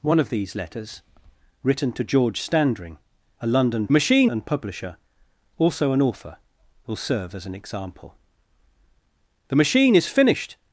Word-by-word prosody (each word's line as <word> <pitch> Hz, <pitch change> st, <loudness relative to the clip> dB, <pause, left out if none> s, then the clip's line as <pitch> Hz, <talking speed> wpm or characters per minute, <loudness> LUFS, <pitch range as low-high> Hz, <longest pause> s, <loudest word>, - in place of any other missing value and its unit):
One 155 Hz, +2 st, +3 dB
of 155 Hz, -, 0 dB
these 105 Hz, -6 st, -5 dB
letters, 110 Hz, +3 st, -10 dB, 0.6 s
written 135 Hz, 0 st, 0 dB
to 125 Hz, -, -4 dB
George 125 Hz, -2 st, +1 dB
Standring, 115 Hz, -, -1 dB, 0.4 s
a -, -, -9 dB
London 115 Hz, -3 st, +1 dB
machine 245 Hz, -, +5 dB
and 110 Hz, -, -1 dB
publisher, 100 Hz, -, -7 dB, 0.6 s
also 160 Hz, -4 st, +1 dB
an 135 Hz, +1 st, +2 dB
author, 125 Hz, -6 st, -3 dB, 0.5 s
will 110 Hz, -, -6 dB
serve 100 Hz, -10 st, -4 dB
as 95 Hz, 0 st, -11 dB
an 95 Hz, -, -9 dB
example. 95 Hz, -2 st, -12 dB, 1.3 s
The 135 Hz, -, -3 dB
machine 245 Hz, -, +5 dB
is 170 Hz, -, +5 dB
finished! 275 Hz, -1 st, +2 dB
125 Hz, 140 wpm, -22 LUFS, 105-150 Hz, 1.3 s, machine